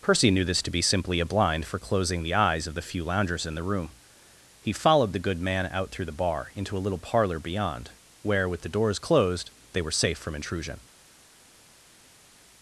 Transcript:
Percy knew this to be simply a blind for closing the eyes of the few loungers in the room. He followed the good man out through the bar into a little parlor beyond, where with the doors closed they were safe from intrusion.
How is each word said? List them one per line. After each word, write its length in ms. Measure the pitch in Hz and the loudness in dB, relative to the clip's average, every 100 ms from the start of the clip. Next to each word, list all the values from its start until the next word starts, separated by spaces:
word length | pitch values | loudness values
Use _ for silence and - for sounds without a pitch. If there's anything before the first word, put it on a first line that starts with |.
Percy 300 | - 190 113 | 4 6 6
knew 140 | 95 | 6
this 180 | 87 87 | 4 0
to 80 | - | 0
be 100 | 87 | 0
simply 380 | - 98 85 90 | 2 0 2 0
a 60 | 82 | 2
blind 360 | 98 92 80 | 2 2 2
for 140 | 80 92 | -4 -8
closing 460 | - 98 87 87 | -2 0 0 -2
the 100 | 82 | 0
eyes 320 | 95 98 80 | 2 2 2
of 80 | 85 | -4
the 80 | 78 | -8
few 220 | - 92 | -6 -6
loungers 420 | 80 92 95 85 | -2 0 0 -2
in 80 | 85 | -4
the 80 | 78 | -6
room. 300 | 87 101 80 - - - - - - - | -2 -4 -4 -12 -20 -20 -20 -20 -20 -8
He 140 | - | -6
followed 400 | 101 156 156 110 | 2 4 4 4
the 60 | 92 | 0
good 200 | 92 87 | -2 -2
man 300 | 92 95 92 | 0 -2 -2
out 200 | 95 92 | -4 -6
through 160 | - 92 | -6 -8
the 40 | |
bar 400 | 78 90 78 60 | -2 -2 -2 -6
into 200 | 104 98 | -8 -6
a 60 | 98 | -4
little 160 | 98 90 | -2 -4
parlor 400 | - 117 101 80 | 0 2 2 0
beyond, 540 | 82 95 98 62 64 - - - | -4 -4 -4 -4 -12 -18 -20 -8
where 260 | 104 98 92 | 0 2 2
with 140 | 87 | -2
the 60 | 90 | -2
doors 280 | 101 110 95 | 0 0 0
closed 540 | - 160 92 90 - - - | 4 4 4 0 -6 -16 -6
they 80 | 92 | -4
were 100 | 78 | -2
safe 260 | - 98 82 | 0 0 0
from 180 | - 76 | -6 -8
intrusion. 440 | - 87 76 - - - - - - - - - - - - - - - - - - - | -6 -6 -6 -10 -16 -20 -20 -20 -20 -20 -20 -20 -20 -20 -20 -20 -20 -20 -20 -20 -20 -20